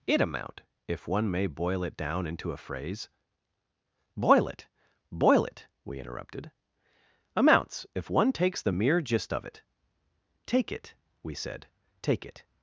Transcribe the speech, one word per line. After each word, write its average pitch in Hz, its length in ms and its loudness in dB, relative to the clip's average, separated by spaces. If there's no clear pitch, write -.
"It 285 140 2
amount, 69 400 -4
if - 200 -4
one 104 220 0
may 92 180 0
boil 87 360 -2
it 85 120 -6
down 82 320 -4
into 85 240 -6
a 71 60 -6
phrase" 71 520 -8
"Boil 143 300 6
it, - 200 -10
boil 165 340 6
it," - 220 -12
we 67 140 -8
interrupted. 60 520 -10
"Amounts, 233 500 4
if - 140 -4
one 160 220 4
takes 180 300 -2
the 101 100 2
mere 117 320 2
gist 117 320 -2
of 60 120 -4
it" - 180 -16
"Take - 260 0
it," - 220 -12
we 78 120 -6
said, - 320 -10
"take 131 240 -2
it." - 200 -18